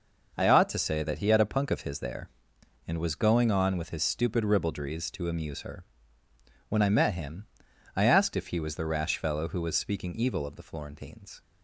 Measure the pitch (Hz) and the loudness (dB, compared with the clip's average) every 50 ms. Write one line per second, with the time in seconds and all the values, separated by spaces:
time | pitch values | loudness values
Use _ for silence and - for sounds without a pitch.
0 | _ _ _ _ _ _ - - 92 101 123 156 190 - - 95 - - 78 78 | _ _ _ _ _ _ -4 2 4 6 6 6 6 4 -2 -4 -2 0 0 0
1 | 76 76 73 73 92 104 110 107 107 - - 139 143 - - - - 71 71 - | 0 -2 -2 0 4 4 6 6 4 2 2 -2 0 0 -2 -2 -2 -6 -6 -4
2 | - - - - - - _ _ _ _ _ _ - _ _ _ _ - 85 82 | -6 -6 -6 -8 -10 -12 _ _ _ _ _ _ -20 _ _ _ _ -4 -2 0
3 | 82 85 82 _ 107 107 113 120 120 113 101 95 95 95 95 90 82 - - 78 | 0 -2 0 _ 4 4 4 4 4 2 2 2 2 2 0 -2 -4 -4 -4 -4
4 | - - - - 120 120 117 117 107 104 104 95 80 82 73 76 71 69 78 82 | -4 -4 -2 0 -2 0 2 0 2 4 2 4 2 0 -2 -2 -4 -4 -4 -4
5 | - - - - 87 85 85 82 78 76 71 - - 73 71 78 - _ _ _ | -6 -8 -6 -4 -2 -2 0 -2 -2 -4 -6 -6 -8 -10 -10 -12 -14 _ _ _
6 | - _ _ _ _ _ _ _ _ - _ _ _ _ 113 107 104 101 101 131 | -20 _ _ _ _ _ _ _ _ -20 _ _ _ _ 2 4 4 4 4 4
7 | 160 127 90 85 76 71 78 92 107 _ _ _ - _ _ _ _ - _ 95 | 4 2 0 -2 -6 -6 -8 -10 -14 _ _ _ -20 _ _ _ _ -8 _ 2
8 | 104 117 147 190 196 - - 95 - - - 85 78 78 78 - 82 80 80 76 | 4 4 4 4 2 2 -4 -4 -4 -2 -4 -2 -2 -4 -4 -4 -2 -2 0 -2
9 | 78 - - - - 78 76 76 80 80 90 90 82 85 80 - - - 104 95 | 0 -2 -4 -2 -2 -2 0 0 -2 -2 -2 -2 -2 -2 -2 -4 -4 -4 -6 -4
10 | - 90 82 - 117 127 107 82 71 71 69 - - - - 78 73 73 76 - | -4 -6 -4 -2 -2 0 0 -2 -4 -4 -8 -12 -14 -10 -8 -8 -8 -8 -10 -12
11 | - 76 - - - - - - _ _ _ _ | -12 -14 -14 -16 -18 -18 -20 -20 _ _ _ _